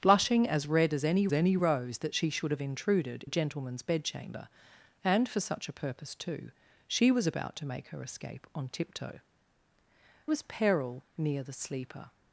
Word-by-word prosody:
Blushing 235 +5 +7
as 145 -2 0
red 160 0 +4
as 145 - -2
any 185 +6 +4
any 180 +6 +5
rose 140 -9 +1
that 155 - -4
she 165 -2 +2
should 150 0 -1
have 145 - -1
intruded 140 +1 0
a - - -18
gentleman's 140 -5 -3
bedchamber, 160 0 -4 0.5
and 200 +6 +4
for 210 - -1
such - - -4
a - - -10
purpose - - -7
too, - - -8 0.3
she 245 +1 +5
was 245 -5 +4
about 160 - -2
to 150 - -7
make 125 -2 -7
her - - -10
escape - - -10
on 140 -4 -5
tiptoe. 165 +6 -7 1.1
Was 310 -1 0
peril 135 - +1
near 145 -4 -1
the 140 - -12
sleeper. 130 -1 -8
155 Hz, 170 wpm, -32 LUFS, 140-190 Hz, 1.1 s, Blushing